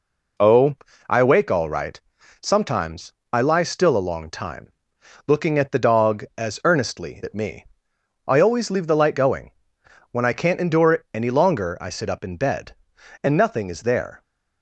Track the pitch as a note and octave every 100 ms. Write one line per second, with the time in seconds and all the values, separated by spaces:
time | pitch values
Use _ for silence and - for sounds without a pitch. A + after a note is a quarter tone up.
0 | _ _ _ _ G#2 A#2 C#3+ C#3 _ _
1 | - A#2 B2+ F#3 G#3 F#2 D#2+ D2+ D2+ -
2 | _ _ _ _ - G#3 G#3 A2 E2 E2
3 | - _ _ A#2+ C3 E3 E3+ - F3 A2+
4 | F2+ E2 D#2 - F#2 B1 - _ _ _
5 | _ - - D3 E3 D3+ C#3 C3 A#2 A2+
6 | A2 G#2+ - - A2+ - E3 E3 A2+ -
7 | E2 C2 - G2+ G#2 A1 - _ _ _
8 | _ _ - C3+ G#3 A#3+ A3 G3 D#3+ D#3
9 | D3+ C#3+ C3 D#2+ A#1 _ _ _ _ _
10 | _ A#2+ A#2+ A#2 E3+ F3+ F3+ D#3+ E3 E3
11 | _ A2+ A#2+ B2+ F#3 C3 F2+ F2 F2+ -
12 | G2 F2+ F#2+ F2 C3+ E2+ - - _ _
13 | - - C#3 D3+ A3 B2 F#2+ E2 A2+ A#2+
14 | - - _ _ _ _